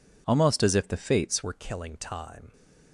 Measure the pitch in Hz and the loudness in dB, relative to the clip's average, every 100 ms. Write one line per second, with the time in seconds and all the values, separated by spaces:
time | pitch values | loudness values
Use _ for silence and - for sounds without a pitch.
0 | _ _ - 131 156 - 104 95 - - | _ _ 0 4 4 4 4 4 0 -8
1 | - 120 76 - 98 - - 95 82 80 | 0 0 2 -4 -6 -10 -10 -8 -10 -12
2 | - 85 78 80 82 _ _ _ _ | -10 -10 -10 -16 -20 _ _ _ _